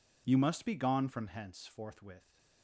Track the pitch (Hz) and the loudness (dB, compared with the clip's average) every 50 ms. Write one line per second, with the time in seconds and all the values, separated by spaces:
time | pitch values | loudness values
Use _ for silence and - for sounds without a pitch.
0 | _ _ _ _ _ 123 131 131 135 151 175 - - 240 214 135 127 127 131 135 | _ _ _ _ _ 4 6 6 6 4 0 -2 -4 -6 -4 0 0 2 2 2
1 | 135 131 - 123 110 98 - 113 104 95 92 - - - - - 110 107 101 - | 0 -2 -4 -6 -8 -6 -8 -10 -10 -10 -14 -16 -18 -16 -12 -10 -10 -10 -12 -14
2 | 101 101 90 95 _ _ _ _ _ _ _ _ | -16 -16 -16 -16 _ _ _ _ _ _ _ _